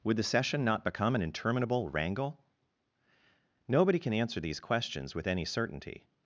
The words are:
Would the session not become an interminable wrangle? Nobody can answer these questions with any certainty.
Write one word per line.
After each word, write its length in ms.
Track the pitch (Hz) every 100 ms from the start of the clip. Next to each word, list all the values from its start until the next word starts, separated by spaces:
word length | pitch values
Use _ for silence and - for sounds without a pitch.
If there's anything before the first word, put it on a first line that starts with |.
Would 140 | 110 110
the 60 |
session 420 | 110 117 131 143
not 180 | 120 107
become 300 | 90 - 107
an 80 | 127
interminable 680 | 80 - 113 127 117 123 87
wrangle? 560 | 76 80 98 139 170 _ _ _ _ _ _ _ _ _ _ _ _ -
Nobody 320 | 131 185 180
can 140 | 123
answer 260 | 110 117 95
these 200 | 80 73
questions 540 | - 117 - - 67
with 140 | 82 87
any 180 | 90
certainty. 640 | 80 - 117 71 - - _ _